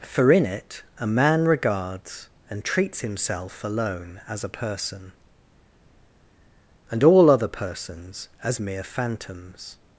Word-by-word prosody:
For - - +3
in - - +6
it - - -10
a - - -6
man 150 +9 +3
regards 95 - -2 0.2
and 105 +1 -10
treats 190 +1 -1
himself 95 -4 -5
alone 100 -4 -5
as 105 -2 -8
a 100 - -6
person, 95 -3 -7 1.8
and 115 +2 -3
all 165 +1 +9
other 120 -6 +4
persons 90 +1 -10 0.2
as 125 0 -2
mere 95 -3 -7
phantoms. 95 -4 -9
105 Hz, 120 wpm, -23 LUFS, 95-120 Hz, 1.8 s, all